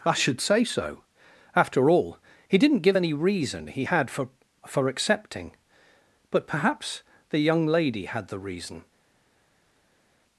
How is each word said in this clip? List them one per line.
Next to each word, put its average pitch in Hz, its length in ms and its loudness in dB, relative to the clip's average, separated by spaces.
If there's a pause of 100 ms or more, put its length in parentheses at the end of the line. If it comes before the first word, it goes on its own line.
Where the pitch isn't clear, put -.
"I 165 100 2
should - 260 -2
say 220 220 2
so. - 400 -4 (520)
After 127 340 4
all, 135 280 2 (300)
he 196 120 4
didn't 269 220 6
give 190 180 4
any 175 180 0
reason 143 540 -2
he 131 180 -6
had 143 260 0
for 131 220 -6 (360)
for 131 220 -2
accepting. - 680 -4 (760)
But - 160 0
perhaps - 560 -4 (260)
the 156 100 0
young 160 280 2
lady 143 400 0
had 107 220 -8
the 101 100 -10
reason." 90 460 -12 (1500)